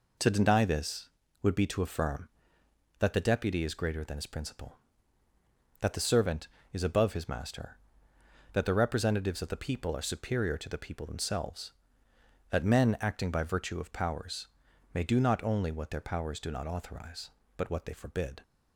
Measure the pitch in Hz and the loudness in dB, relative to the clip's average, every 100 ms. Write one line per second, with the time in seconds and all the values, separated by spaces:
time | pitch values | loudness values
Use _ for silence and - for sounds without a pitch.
0 | _ _ 120 101 101 107 107 76 - - | _ _ 2 6 6 6 6 2 -2 -10
1 | - _ _ _ 101 92 98 - 87 - | -14 _ _ _ 2 4 2 2 -2 0
2 | 78 69 90 _ _ _ _ _ _ _ | 0 -2 -10 _ _ _ _ _ _ _
3 | 101 98 101 117 107 90 78 - 85 78 | 2 2 2 2 2 0 -2 -2 -2 -2
4 | 76 71 - 80 76 - - - _ _ | -6 -8 -8 -8 -8 -10 -16 -16 _ _
5 | _ _ _ _ _ _ _ _ 104 - | _ _ _ _ _ _ _ _ -2 0
6 | - 120 95 78 - _ _ 92 87 104 | 4 4 4 -2 -6 _ _ -2 2 4
7 | 110 85 80 65 - - - - _ _ | 4 2 -4 -6 -8 -10 -14 -16 _ _
8 | _ _ - - - 101 92 95 117 117 | _ _ -20 -20 -4 -2 2 4 4 2
9 | 107 104 95 87 87 - - 127 87 71 | 2 2 0 -4 -6 -6 -4 -4 -4 -4
10 | - 85 - 127 98 73 - 78 - - | -4 -6 -4 0 0 -2 -6 -10 -8 -10
11 | 76 - - 101 73 - - _ _ _ | -8 -6 -2 -2 -4 -10 -16 _ _ _
12 | _ _ _ _ _ 90 92 120 123 104 | _ _ _ _ _ 2 4 6 6 2
13 | 107 - 92 82 80 92 - 87 80 - | -2 -2 -2 -2 0 -2 -2 -6 -8 -4
14 | 85 76 - - - _ _ _ _ 90 | -2 -2 -8 -12 -12 _ _ _ _ -4
15 | 82 120 127 110 110 107 87 78 78 76 | 2 4 4 2 2 2 0 -2 -4 -6
16 | - 87 80 73 82 65 73 87 - - | -4 -4 -4 -4 -6 -6 -4 -6 -6 -12
17 | 80 82 - _ _ - 90 80 - 85 | -12 -14 -14 _ _ -8 -4 -4 -4 -12
18 | - - 71 67 _ _ _ | -6 -4 -4 -6 _ _ _